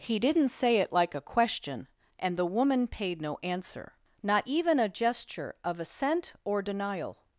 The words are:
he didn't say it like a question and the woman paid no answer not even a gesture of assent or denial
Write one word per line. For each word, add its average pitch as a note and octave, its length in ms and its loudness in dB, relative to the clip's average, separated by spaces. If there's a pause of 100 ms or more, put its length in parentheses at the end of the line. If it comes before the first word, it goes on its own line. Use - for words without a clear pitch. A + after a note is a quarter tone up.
he A3+ 160 -2
didn't C#4 320 4
say A#3+ 280 2
it G3 140 2
like F3 220 2
a C#3+ 80 -6
question C#3+ 680 -2 (300)
and F3+ 180 -2
the F3+ 100 2
woman B3 420 2
paid F3+ 340 -4
no D3+ 220 -4
answer - 500 -6 (300)
not G3+ 220 2
even D#4+ 340 2
a A3 80 4
gesture A3+ 760 -4
of E3+ 160 -2
assent C#4+ 540 -2 (140)
or G3+ 160 0
denial G3 640 -6 (140)